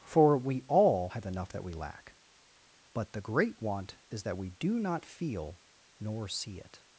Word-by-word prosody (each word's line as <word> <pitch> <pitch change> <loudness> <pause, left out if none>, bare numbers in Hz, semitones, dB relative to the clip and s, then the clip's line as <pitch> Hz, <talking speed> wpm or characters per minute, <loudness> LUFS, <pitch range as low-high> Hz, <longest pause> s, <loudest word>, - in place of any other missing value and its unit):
For 150 -3 +8
we 130 0 -2
all 150 - +7
have 110 +4 -8
enough 95 0 -5
that - - -8
we 90 -1 -8
lack, 75 -3 -11 0.8
but - - -4
the 105 - -6
great 115 - +1
want 100 -2 -5
is 110 -3 -7
that 105 -5 -4
we 95 -1 -7
do 180 - 0
not 175 -6 -1
feel 95 - -7 0.4
nor 110 0 -5
see 95 - -4
it. - - -19
110 Hz, 180 wpm, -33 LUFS, 95-150 Hz, 0.8 s, For